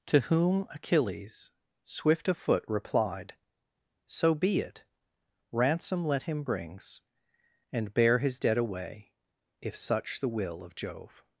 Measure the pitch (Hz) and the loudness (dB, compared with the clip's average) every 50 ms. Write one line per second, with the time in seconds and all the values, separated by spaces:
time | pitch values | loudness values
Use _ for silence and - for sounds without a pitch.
0 | _ - - 143 123 - 165 165 170 180 190 196 196 - - - - - 175 160 | _ 4 4 4 4 4 2 4 4 2 2 0 -2 -6 -12 -14 -2 2 2 2
1 | 123 101 90 95 98 101 - - - - _ _ _ _ _ _ _ - - - | 2 0 -4 -8 -10 -10 -10 -10 -10 -12 _ _ _ _ _ _ _ -10 -10 0
2 | - 151 160 - - - 175 - - - 117 90 - - 107 104 - - - 120 | 4 4 4 4 2 -2 -2 0 2 2 2 2 2 -2 -4 -4 -2 0 0 0
3 | 110 98 92 95 90 92 - _ _ _ _ _ _ _ _ _ _ _ _ _ | 0 0 -4 -8 -10 -12 -18 _ _ _ _ _ _ _ _ _ _ _ _ _
4 | _ - - - - 165 160 151 170 202 208 135 85 - - - _ _ _ _ | _ -6 -2 2 4 2 4 4 0 2 2 0 -2 -4 -10 -20 _ _ _ _
5 | _ _ _ _ _ _ _ _ _ _ - 117 123 135 160 170 - - 190 175 | _ _ _ _ _ _ _ _ _ _ 0 2 4 4 2 0 -2 -4 -2 -2
6 | 170 151 143 135 - - 156 151 143 127 107 92 87 82 90 98 - - - - | 0 0 0 0 -2 -4 -4 -4 -2 -2 -2 -2 -4 -8 -12 -12 -12 -12 -12 -12
7 | _ _ _ _ _ _ _ _ _ _ _ _ _ _ - 117 110 101 - 120 | _ _ _ _ _ _ _ _ _ _ _ _ _ _ -4 -4 -4 0 2 4
8 | 117 117 120 120 127 139 123 - - 117 110 120 120 110 95 92 90 - - 101 | 6 6 6 4 2 0 -2 0 0 2 2 2 0 -2 -4 -6 -6 -8 -10 -14
9 | - _ _ _ _ _ _ _ _ _ _ _ - 110 - - - - 117 110 | -18 _ _ _ _ _ _ _ _ _ _ _ -8 -6 -4 -4 -2 0 0 -2
10 | - - - - - 123 113 110 98 87 82 85 - 87 - - - 92 87 90 | -2 -6 -8 -4 -4 -4 -2 -2 -4 -4 -6 -8 -12 -12 -10 -8 -8 -8 -8 -10
11 | 90 - - - _ _ _ _ | -14 -16 -20 -20 _ _ _ _